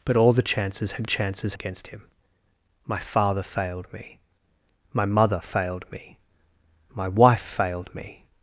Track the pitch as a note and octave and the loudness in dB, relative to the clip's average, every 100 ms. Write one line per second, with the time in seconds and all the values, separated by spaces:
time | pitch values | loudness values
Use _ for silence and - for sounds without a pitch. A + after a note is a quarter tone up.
0 | - A2+ A#2 A#2+ - - G2 - G#2 - | 2 4 6 4 0 -2 -2 -4 -4 -4
1 | A2 - G2 F#2+ G#2 - G2 F2+ - G#2+ | -4 -2 -2 -4 -4 -4 -8 -8 -12 -16
2 | - _ _ _ _ _ _ _ - G#2 | -20 _ _ _ _ _ _ _ -6 -6
3 | - A2 G2+ G2 F#2+ - F#2 F2+ F2+ - | 0 2 2 0 -4 -4 -4 -6 -12 -16
4 | - - _ _ _ _ _ _ _ - | -18 -20 _ _ _ _ _ _ _ -2
5 | G2+ G#2 A2 F#2 - G#2 F2+ F2+ - - | 2 4 4 2 -2 -2 -2 -6 -10 -16
6 | - - _ _ _ _ _ _ _ - | -16 -20 _ _ _ _ _ _ _ -6
7 | F#2 G2 B2 A#2 - - F#2 F2+ F#2 - | -2 6 8 6 -2 -2 -2 -2 -8 -12
8 | - - _ _ | -14 -18 _ _